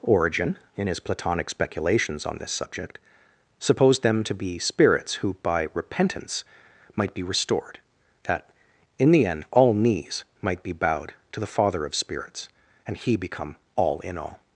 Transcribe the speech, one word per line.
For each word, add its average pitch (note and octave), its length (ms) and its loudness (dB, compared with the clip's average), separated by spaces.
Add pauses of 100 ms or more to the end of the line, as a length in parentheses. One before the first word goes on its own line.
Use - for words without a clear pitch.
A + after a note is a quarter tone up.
Origen, F#2 540 2 (180)
in G2+ 120 -2
his F2+ 120 -2
Platonic F2 500 -4
speculations D#2+ 760 -2
on D#2 140 -6
this - 120 -10
subject, - 460 -8 (600)
supposed C3+ 420 4
them A2 220 2
to G#2+ 100 -4
be F#2+ 240 -6
spirits - 580 2
who, G2 280 -4
by E2+ 300 0
repentance, - 680 -4 (520)
might G2+ 180 -2
be F#2 100 -6
restored, - 560 -4 (440)
that - 240 -4 (500)
in C3+ 140 6
the D#3 140 6
end D#2 260 -4
all B2 220 6
knees G#2 500 0 (180)
might F#2 220 -4
be F#2 100 -6
bowed D#2 400 -2 (180)
to - 80 -8
the G#2 80 -6
Father F#2+ 380 0
of C#2+ 100 -8
spirits, - 540 -8 (380)
and G#2 100 -6
He A#2+ 180 0
become E2 400 -8 (200)
all D#2 240 0
in F2+ 180 -8
all. D2+ 240 -10 (140)